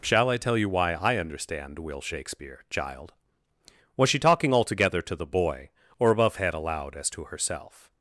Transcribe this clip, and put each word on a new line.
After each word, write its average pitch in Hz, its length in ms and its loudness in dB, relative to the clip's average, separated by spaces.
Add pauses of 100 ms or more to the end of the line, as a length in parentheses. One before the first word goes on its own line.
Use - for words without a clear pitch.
"Shall 117 280 4
I 123 80 0
tell 117 200 0
you 104 100 2
why 90 260 2
I 110 240 0
understand, 73 600 -8
Will 76 240 -10
Shakespeare, 69 680 -12
child?" 69 440 -8 (840)
Was 131 140 4
she - 80 0
talking 139 360 4
altogether 98 500 2
to - 120 -6
the 80 120 -8
boy, 73 420 0 (300)
or 117 100 6
above 110 280 4
head 90 180 -2
aloud 78 420 -6
as 73 140 -6
to 80 140 -10
herself? - 640 -10 (100)